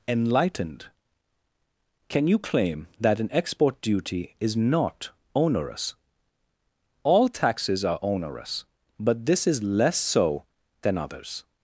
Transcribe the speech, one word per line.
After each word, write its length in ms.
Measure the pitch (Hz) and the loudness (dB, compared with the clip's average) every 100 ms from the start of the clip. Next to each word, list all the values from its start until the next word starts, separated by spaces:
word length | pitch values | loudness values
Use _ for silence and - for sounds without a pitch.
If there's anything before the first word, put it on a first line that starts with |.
| - | -2
Enlightened! 800 | 120 117 123 175 - 85 69 - _ _ _ _ _ _ _ _ _ _ _ _ | 0 2 2 2 -2 -8 -8 -20 _ _ _ _ _ _ _ _ _ _ _ _
Can 180 | 143 151 | 0 2
you 120 | 214 | 0
claim 480 | - 139 92 76 85 _ | 0 0 0 -2 -12 _
that 200 | 113 107 | 2 2
an 100 | 110 | 0
export 520 | 151 175 - 143 - | -2 -4 2 2 2
duty 560 | 110 98 - 90 82 _ | -2 -2 -2 -8 -8 _
is 160 | 110 | -2
not 540 | 110 113 160 101 _ - _ _ | 0 2 2 -2 _ -18 _ _
onerous? 600 | 139 165 104 69 - - - _ _ _ _ _ _ _ _ _ _ | 0 2 0 -4 -8 -10 -12 _ _ _ _ _ _ _ _ _ _
All 240 | 143 190 247 | 4 4 4
taxes 560 | - 123 - - 95 | 2 0 0 -2 0
are 160 | 95 85 | 0 -2
onerous, 640 | 101 98 80 60 - - - _ _ - | -2 -2 -4 -10 -10 -12 -12 _ _ -4
but 260 | 107 117 | -2 0
this 220 | 117 180 - | 0 0 0
is 160 | 139 | 0
less 340 | 101 101 131 - | 0 2 2 0
so 460 | - 117 85 71 _ _ _ _ | 0 2 2 0 _ _ _ _
than 160 | 107 92 | -2 -2
others. 480 | 71 71 - - _ _ | -6 -12 -14 -14 _ _